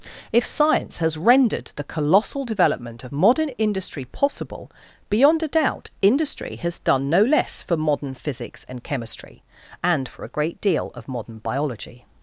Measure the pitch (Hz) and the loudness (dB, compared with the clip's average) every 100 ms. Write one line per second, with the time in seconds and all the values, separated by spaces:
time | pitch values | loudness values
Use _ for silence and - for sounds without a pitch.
0 | - - - 233 - - 302 233 - - | -18 -20 0 0 2 2 2 2 -2 -2
1 | 165 151 185 269 240 147 - - - 160 | -2 0 4 6 4 2 -6 -10 -6 -2
2 | 147 185 - 277 240 202 165 107 117 117 | 4 4 2 -6 -4 2 2 2 -6 -10
3 | 123 139 190 254 311 - 214 196 - 156 | -6 2 4 4 -2 0 -2 -2 -6 -8
4 | 127 - 285 - 139 - - - - _ | -10 0 0 0 -8 -8 -12 -18 -20 _
5 | _ 214 277 330 311 320 302 104 - _ | _ 4 4 4 2 2 0 -2 -12 _
6 | 190 277 311 - - - 175 175 - 135 | 4 4 0 -4 -8 -4 -4 -2 0 2
7 | 139 170 233 285 - - - 165 156 143 | 2 2 4 2 0 -6 -2 0 0 0
8 | 139 135 - 127 123 - - 127 - 135 | -4 -6 -6 -6 -8 -10 -10 -10 -4 -4
9 | 113 - - - _ _ - - 180 156 | -4 -6 -10 -18 _ _ -20 -6 -2 0
10 | 131 - 110 - 156 - 202 147 92 - | -2 -8 -6 -2 -2 0 0 2 -2 -6
11 | 127 127 110 110 117 127 147 113 - 123 | -6 -6 -6 -6 -2 -2 -2 -4 -12 -14
12 | _ _ | _ _